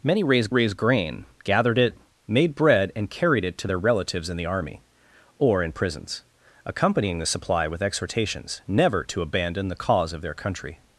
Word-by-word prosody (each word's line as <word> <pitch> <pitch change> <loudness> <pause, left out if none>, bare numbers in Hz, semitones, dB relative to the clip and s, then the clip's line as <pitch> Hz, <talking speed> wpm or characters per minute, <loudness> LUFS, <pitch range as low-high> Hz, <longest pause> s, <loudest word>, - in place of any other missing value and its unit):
Many 180 +9 +2
raised 125 - +3
raised 115 -5 +2
grain, 110 -6 0 0.2
gathered 120 +1 +3
it, 120 -2 +3 0.3
made 145 +8 +3
bread, 145 -12 +5
and 105 -3 -5
carried 140 - +2
it 90 -1 -5
to - - -5
their 95 -1 -1
relatives 90 0 0
in 90 - -6
the 85 -1 -5
army, 95 -4 -5 0.6
or 90 - +3
in 80 - -4
prisons, - - -5 0.4
accompanying 105 - 0
the 80 - -4
supply - - 0
with 85 +4 -6
exhortations 100 0 -3
never - - +3
to - - -5
abandon 85 +3 -2
the 90 - -5
cause 80 0 +1
of 80 - -11
their - - -6
country. - - -8
100 Hz, 180 wpm, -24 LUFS, 85-125 Hz, 0.6 s, bread